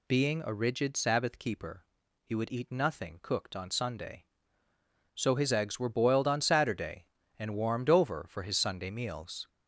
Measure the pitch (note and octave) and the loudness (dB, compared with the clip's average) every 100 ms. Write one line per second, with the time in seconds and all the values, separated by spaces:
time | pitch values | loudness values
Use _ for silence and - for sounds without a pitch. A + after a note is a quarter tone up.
0 | _ B2+ C#3 D#3+ C3+ G#2 A#2 C3 C#3 C#3 | _ 2 2 0 -4 -2 -2 0 -4 -2
1 | A#2+ A#2 B2 - A2+ G#2 - - _ _ | 0 2 0 -4 -6 -6 -8 -12 _ _
2 | _ _ _ A2 A2+ B2 B2 B2+ D3 - | _ _ _ -4 -2 -6 -6 -2 -2 -2
3 | E2+ E2 - A#2 - G2 F#2 - B2 A2+ | -12 -12 -4 -4 -4 -10 -6 -4 -4 -4
4 | E2 - _ _ _ _ _ _ _ _ | -10 -12 _ _ _ _ _ _ _ _
5 | _ - C#3 B2+ C#3 A2+ G#2+ - B2 A2+ | _ -2 0 2 2 2 0 -2 -2 4
6 | A#2+ C3+ C#3 C#3+ - D#3+ C3+ F#2 D#2+ E2+ | 6 6 4 0 4 4 4 0 -6 -8
7 | _ _ _ - G#2+ G#2 A2+ A#2 B2+ F3 | _ _ _ -8 -6 -2 0 0 4 4
8 | C#3 D#2+ - - F#2+ G2 - F#2+ F#2 A2 | 4 -4 -8 -8 -4 0 0 -2 -6 -6
9 | A#2 D#2 F#2 - - _ | -6 -8 -10 -12 -14 _